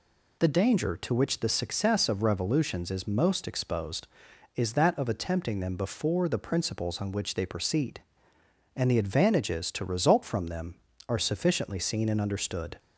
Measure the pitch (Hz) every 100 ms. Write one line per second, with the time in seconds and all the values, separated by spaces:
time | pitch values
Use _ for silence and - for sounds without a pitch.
0 | _ _ _ _ 165 170 233 226 - 87
1 | - 120 139 - 113 - - - 214 226
2 | - 98 110 95 92 143 156 90 87 95
3 | 101 104 175 185 - - - 85 80 -
4 | - - - - _ - 113 127 170 165
5 | 120 110 - 185 147 101 92 92 120 -
6 | 151 175 175 117 - 170 - - 87 -
7 | 98 101 98 - 92 - - 160 123 -
8 | _ _ _ _ _ _ _ - 127 120
9 | 101 131 208 190 - 82 - - 92 90
10 | 110 233 - 98 85 82 82 - _ _
11 | - 117 - 104 175 - - 98 - 107
12 | 110 107 104 98 - 90 82 - _